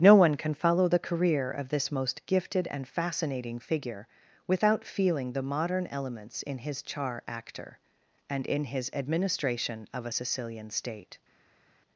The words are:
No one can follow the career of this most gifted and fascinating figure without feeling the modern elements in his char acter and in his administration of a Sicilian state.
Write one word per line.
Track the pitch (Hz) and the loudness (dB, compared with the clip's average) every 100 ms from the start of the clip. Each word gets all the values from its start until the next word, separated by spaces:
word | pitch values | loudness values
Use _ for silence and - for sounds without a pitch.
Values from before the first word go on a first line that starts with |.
No | 180 | 10
one | 208 165 | 10 8
can | 147 156 | 4 -2
follow | 147 170 170 180 | 2 2 4 4
the | 175 | 2
career | - 165 175 151 131 | 2 0 2 2 0
of | - 131 | -4 -2
this | 147 - | -2 0
most | 143 131 - | -2 -2 -6
gifted | - 185 - 185 170 | 0 0 2 -2 -2
and | 135 - | -6 -6
fascinating | - 170 - 151 131 117 117 | -4 -4 -2 -2 -2 -4 -8
figure | - 156 131 101 110 _ _ _ - | -2 -2 -2 -8 -12 _ _ _ -2
without | 185 214 214 - | 2 4 2 -2
feeling | - 185 156 127 | 0 2 2 -2
the | 127 | -4
modern | 135 143 170 185 180 | -2 -2 -2 -2 -4
elements | 139 135 117 104 - | -4 -6 -8 -10 -10
in | - 131 | -8 -6
his | 135 139 | -6 -8
char | - 147 135 120 - | -8 -6 -4 -6 -8
acter | 117 - - - - _ _ _ _ - | -10 -10 -14 -14 -16 _ _ _ _ -6
and | 139 - | -4 0
in | 147 135 | -2 0
his | 131 123 | -4 -4
administration | 139 131 165 185 - 135 120 - 110 107 | -6 -2 0 0 -2 -2 -2 -4 -8 -8
of | 127 117 | -8 -6
a | |
Sicilian | - 123 - 117 113 107 | -6 -4 -6 -6 -8 -8
state. | - 123 110 90 - _ _ _ _ _ _ _ | -8 -8 -10 -14 -20 _ _ _ _ _ _ _